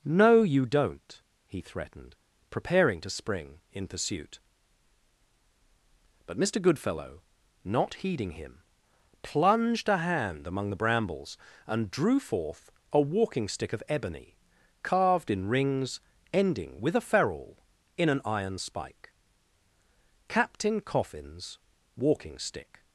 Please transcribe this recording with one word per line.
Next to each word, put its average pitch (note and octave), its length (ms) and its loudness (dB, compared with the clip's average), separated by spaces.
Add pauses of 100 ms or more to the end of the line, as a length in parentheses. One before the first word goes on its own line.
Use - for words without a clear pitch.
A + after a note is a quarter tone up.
"No, G#3+ 360 8
you C#3 240 4
don't!" A2+ 560 -2 (260)
he F#2+ 140 -8
threatened, D2 540 -12 (340)
preparing B2+ 520 2
to G2 80 -10
spring D#2+ 520 -6 (100)
in G2 160 -6
pursuit. - 520 -8 (1900)
But F2+ 140 -8
Mister G3+ 200 0
Goodfellow, E2+ 640 0 (420)
not A#2+ 320 0
heeding C3+ 360 -4
him, D2 320 -16 (580)
plunged A3+ 640 2
a G3+ 100 2
hand A#2 500 -4
among G2+ 240 -4
the F#2+ 80 -4
brambles G#2+ 600 -2 (300)
and A2 240 -2
drew A3+ 280 2
forth D#2+ 520 -6 (220)
a D3 80 6
walking D3+ 480 0
stick - 240 -6
of A2 160 -8
ebony, G#2 480 -6 (460)
carved F#3 460 2
in G2 200 0
rings, C3+ 500 0 (340)
ending G2 480 0
with D3+ 140 0
a A3+ 80 2
ferrule G2+ 560 0 (380)
in E3+ 140 2
an C#3 140 0
iron G2 360 -2
spike - 560 -12 (1120)
Captain - 540 0
Coffin's D#2+ 760 -6 (380)
walking E2 420 -2
stick. - 440 -12 (120)